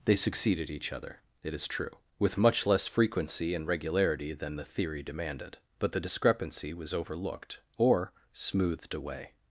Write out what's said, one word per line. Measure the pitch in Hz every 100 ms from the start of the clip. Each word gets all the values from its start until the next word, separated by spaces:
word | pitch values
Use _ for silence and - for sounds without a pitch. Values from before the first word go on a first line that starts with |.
They | -
succeeded | 104 - - 113 85 76
each | 73 -
other, | 65 - - _ _
it | 78
is | 76 -
true, | - 78 - _ _
with | 98 -
much | 113 110
less | 101 95 -
frequency | - 113 - 80 - 85
and | 87 78
regularity | 85 78 90 92 73 73
than | 76 76
the | 76
theory | 73 - 85 76
demanded; | 71 78 80 69 - - _ _
but | 101
the | 95
discrepancy | 87 - 123 110 80 - 76
was | 85 80
overlooked | 87 82 80 92 - - - _ -
or | 123 98 92 _ _
smoothed | - - 98 90 80 -
away. | 78 69 67 - _ _